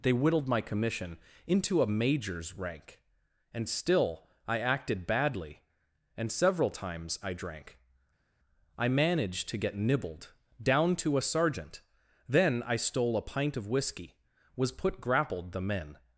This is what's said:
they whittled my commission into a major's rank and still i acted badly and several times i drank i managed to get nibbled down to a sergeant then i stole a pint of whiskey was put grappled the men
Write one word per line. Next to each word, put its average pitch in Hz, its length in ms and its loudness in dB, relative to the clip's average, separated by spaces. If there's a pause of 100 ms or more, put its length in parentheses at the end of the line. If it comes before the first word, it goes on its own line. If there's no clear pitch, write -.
they 131 120 4
whittled 147 340 2
my 120 140 2
commission 104 580 -4 (280)
into 185 340 2
a 117 60 4
major's 104 640 0
rank 87 480 -10 (520)
and 113 140 -4
still 127 600 2 (200)
i 113 120 0
acted 117 480 0
badly 110 560 0 (540)
and 113 140 -4
several 175 380 2
times 85 540 -6
i 95 100 -4
drank 82 440 -10 (1000)
i 120 100 2
managed 135 640 2
to - 80 -4
get 98 180 -2
nibbled 101 560 -2 (300)
down 147 360 4
to 147 200 0
a 131 40 4
sergeant 127 600 -2 (460)
then 135 400 4
i 117 80 0
stole 120 420 0
a 98 60 0
pint 143 340 -2
of 107 80 -6
whiskey 110 540 -4 (360)
was 127 160 0
put - 300 -4
grappled 120 500 0
the 92 100 -4
men 92 360 -4 (200)